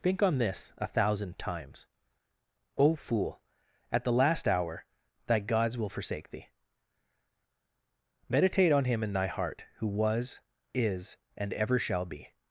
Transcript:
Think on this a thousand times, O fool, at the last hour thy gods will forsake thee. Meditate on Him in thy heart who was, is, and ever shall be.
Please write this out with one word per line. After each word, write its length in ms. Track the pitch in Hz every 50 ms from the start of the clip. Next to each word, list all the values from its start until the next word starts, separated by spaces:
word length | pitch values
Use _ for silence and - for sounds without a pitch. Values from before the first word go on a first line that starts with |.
Think 220 | - 180 190 185 208
on 160 | 185 156 127
this 340 | 120 98 92 - - - - -
a 80 | 101
thousand 500 | - - 117 101 104 107 98 104 92 82
times, 480 | - - 104 87 82 71 69 - - - _ _ _ _ _ _ _ _ _ _ _ _ _ _ _ _ _ _
O 200 | - 139 156 165
fool, 440 | - - - 117 107 92 78 - _ _ _ _ _ _ _ _ _ _ _
at 120 | - 123 -
the 80 | 123
last 360 | 120 123 131 151 165 - -
hour 380 | 110 95 90 87 82 80 82 - _ _ _ _ _ _ _ _
thy 120 | - 117 107
gods 380 | 101 104 113 110 113 117 117
will 120 | 120 110 98
forsake 420 | - 101 92 - 92 78 - -
thee. 160 | - - - _ _ _ _ _ _ _ _ _ _ _ _ _ _ _ _ _ _ _ _ _ _ _ _ _ _ _ _ _ _ _ _ _ _ _ _
Meditate 440 | _ - - 180 185 - 190 185 170
on 140 | 147 143 131
Him 180 | 123 120 110 110
in 100 | 104 98
thy 140 | 95 95
heart 380 | 95 - - 90 80 - - - - _
who 100 | - 113
was, 520 | 104 101 104 107 107 110 117 123 123 - - _ _ _ _ _ _ -
is, 440 | 131 117 107 95 90 92 - - _ _ _ _
and 160 | - 104 101 -
ever 240 | - 107 113 127
shall 280 | 123 - - 98 90 92
be. 260 | 90 78 73 - - _ _ _ _